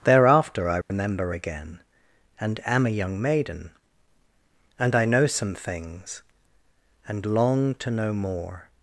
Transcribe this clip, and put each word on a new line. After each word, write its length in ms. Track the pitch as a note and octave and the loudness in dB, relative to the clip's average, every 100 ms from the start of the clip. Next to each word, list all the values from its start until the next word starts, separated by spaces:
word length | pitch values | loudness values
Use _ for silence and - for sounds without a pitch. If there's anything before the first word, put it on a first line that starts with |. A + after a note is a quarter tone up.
Thereafter 640 | - C3 B2+ D3+ - - F2 | 6 6 8 6 4 -4 -2
I 100 | F2 | -2
remember 560 | - G2 G2+ F#2+ F2+ | -2 -4 -2 -2 -4
again, 500 | E2+ F2 D2+ D#2 F2 _ _ _ _ _ - | -4 -8 -10 -12 -16 _ _ _ _ _ -8
and 220 | A2 G#2+ | -6 -4
am 220 | - B2 B2 | -2 0 2
a 40 | |
young 300 | G#2+ F#2+ F#2+ | 0 -4 -2
maiden, 500 | C3 D3+ B2+ E2 E2 _ _ _ _ _ _ _ _ _ _ - | -2 -2 -2 -8 -14 _ _ _ _ _ _ _ _ _ _ -2
and 160 | B2 | 0
I 100 | A#2+ | 2
know 220 | A2+ A#2+ C#3+ | 4 4 2
some 280 | - G2+ | 0 -6
things, 680 | F2 - F2 E2 F2 - - _ _ _ _ _ _ _ _ - | -6 -8 -10 -10 -14 -16 -18 _ _ _ _ _ _ _ _ -8
and 160 | G#2 | -6
long 500 | G#2 A2 B2 C3+ C3+ | 0 2 4 2 0
to 160 | B2+ - | -2 -4
know 220 | A2+ A2 | -2 -2
more. 560 | G#2 G2 F2+ F2 F2+ - _ | -2 -4 -4 -6 -12 -18 _